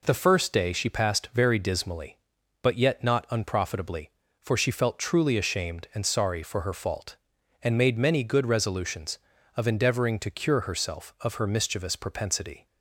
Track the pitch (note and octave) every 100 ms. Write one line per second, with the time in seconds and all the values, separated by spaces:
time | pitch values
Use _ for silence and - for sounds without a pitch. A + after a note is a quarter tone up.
0 | - C3 F#3 F#3 - G#2+ F2+ F2+ A#2 -
1 | G#2+ G2+ - A#2+ B2 A2+ F#2+ F#2 - E2+
2 | C#2+ _ _ _ _ _ B2+ G#2+ C3 -
3 | A#2+ A#2+ - A#2 G#2 G#2+ F#2 G2 F2 E2
4 | D2+ _ _ _ - B2 - - B2 -
5 | - E3+ D3+ A2 - G2+ F2 E2+ - G#2+
6 | G2 - G2 E2+ D#2+ G#2 G2 F2+ - D2+
7 | - - _ _ _ _ B2 A2+ B2+ A2+
8 | C#3 D#3+ A#2 C#3 B2 A2+ G#2 F#2 F2 -
9 | D#2 - _ _ _ - A#2 A2 B2 A#2+
10 | A#2+ A2 G2+ - - C#3 G2+ F2 - D2+
11 | - _ A#2 - G#2 G#2+ - G2+ F2+ -
12 | F#2+ - G2+ - F2 C#2 _ _